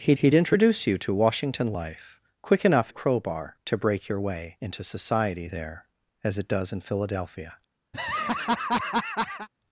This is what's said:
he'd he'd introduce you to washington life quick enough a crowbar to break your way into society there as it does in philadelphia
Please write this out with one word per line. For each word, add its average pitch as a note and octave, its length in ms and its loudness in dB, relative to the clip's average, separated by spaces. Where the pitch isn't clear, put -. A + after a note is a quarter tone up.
he'd C#3+ 180 4
he'd C#3 180 6
introduce G#3 520 4
you G2 100 2
to - 180 -2
washington A2+ 600 0
life E2 480 -10
quick - 240 2
enough C#3+ 280 4
a - 40 -20
crowbar F#2 720 -4
to - 100 2
break G2+ 320 0
your G2+ 140 -4
way E2+ 400 -6
into G2 200 -8
society G2+ 640 0
there E2 420 -10
as G2+ 140 -2
it G2 100 -6
does F#2+ 240 -2
in G2 80 -6
philadelphia F#2+ 800 -6